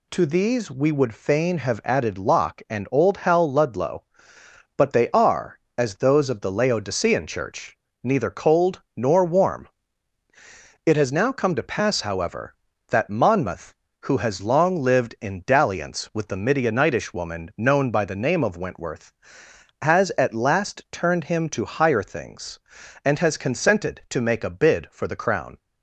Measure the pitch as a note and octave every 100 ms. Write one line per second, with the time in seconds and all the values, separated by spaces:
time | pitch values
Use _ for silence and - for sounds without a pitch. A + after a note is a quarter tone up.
0 | _ - E3 F3 G#3 B3+ F#3+ C3 D3+ D3
1 | B2 G#2 - D3 E3+ F3 C3 G#2+ - C3
2 | A#2 F#2 G2+ D#3+ D#2 - - G#2+ G2 C3
3 | F#3 F#3+ F#3+ E3+ E3 C3 D3+ G2 E2 -
4 | _ _ - - - - _ - C#3 A#2+
5 | A#2+ A3 G#3 D#2 - - _ - A#2+ -
6 | C3 D3 C3 A2+ G2 G2 C3 A2+ G2+ -
7 | A3+ D#3+ D#2 F2+ B1+ - - _ _ _
8 | A#2+ C3+ G#2+ - D#3+ D#3+ F3+ F3+ _ -
9 | B2 F3+ F3 F3+ D3+ B1+ - _ _ _
10 | _ _ _ _ - - - _ - D3+
11 | C3+ D3 A#3 C4+ F#3+ D3+ - - G#3+ -
12 | G#2+ F#2+ E2+ B1+ A1+ _ _ _ _ A#2
13 | - G#2 E3 A3 G#2+ D#2 - _ _ _
14 | - C3+ A#2 F#2 G2 C#3 F3+ F3+ B2+ B2+
15 | A#2 - G#2 F#2+ - C3+ C3+ F#2 C#2+ -
16 | - G#2 - F#2+ A2 C#3+ A#2 A2+ D#3+ A#2
17 | - F2+ E2+ E2 E2 - A#2+ C#3+ C3+ G#2+
18 | G2 G2 C3 F3+ A#2 F2 F2+ - E2 D#2
19 | - _ - - - - _ _ D3 F3
20 | F#3+ - B2+ A2+ B2+ F3 G3+ - _ -
21 | E3+ F3 D3 E3 E3 - G2+ - D#3+ A#2+
22 | - D#2+ B1 G#1+ - - _ - - -
23 | C#3 C#3+ E3 - C#3+ A#2+ - G#3+ - -
24 | - C#3+ A#2 A#2 F#2+ F2 D#3+ F2+ D2+ -
25 | F#2 G2 - G2 B1 - _ _